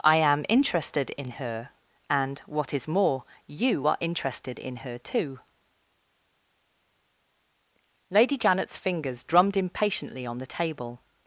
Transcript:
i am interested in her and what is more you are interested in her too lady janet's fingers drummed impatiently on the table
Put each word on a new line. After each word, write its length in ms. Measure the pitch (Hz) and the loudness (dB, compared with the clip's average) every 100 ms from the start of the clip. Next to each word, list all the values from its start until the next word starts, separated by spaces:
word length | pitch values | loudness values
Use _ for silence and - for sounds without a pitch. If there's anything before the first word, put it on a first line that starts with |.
i 120 | 156 | 6
am 300 | 160 151 147 - | 6 4 2 4
interested 640 | 240 285 175 - 147 131 | 4 4 0 0 -2 -2
in 200 | - 135 | -6 -8
her 380 | - 127 113 123 _ _ _ _ | -6 -6 -6 -8 _ _ _ _
and 300 | 143 135 139 - | -2 0 -6 -6
what 260 | 151 143 | -4 -2
is 160 | 139 - | -4 0
more 380 | 175 185 131 - - - | 2 2 0 -6 -20 -16
you 400 | 147 254 165 143 | -2 0 2 0
are 120 | - | 0
interested 580 | 165 170 135 - - 123 | -2 -2 -4 -4 -8 -8
in 200 | 127 123 | -8 -8
her 200 | 127 120 | -8 -10
too 420 | - 240 147 131 _ _ _ _ _ _ _ _ _ _ _ _ _ _ _ _ _ _ _ _ _ _ _ _ _ _ _ | -4 -2 -2 -8 _ _ _ _ _ _ _ _ _ _ _ _ _ _ _ _ _ _ _ _ _ _ _ _ _ _ _
lady 260 | 190 240 269 | 4 4 4
janet's 400 | 202 185 - - | 2 2 -2 -4
fingers 480 | 190 175 139 127 | -4 -2 -4 -6
drummed 320 | - 170 196 196 | 4 4 6 2
impatiently 680 | 185 - 208 - 147 131 123 | -2 0 0 0 -6 -8 -6
on 120 | 120 | -8
the 140 | 131 | -8
table 480 | - 170 147 120 120 _ _ | -4 -4 -4 -8 -10 _ _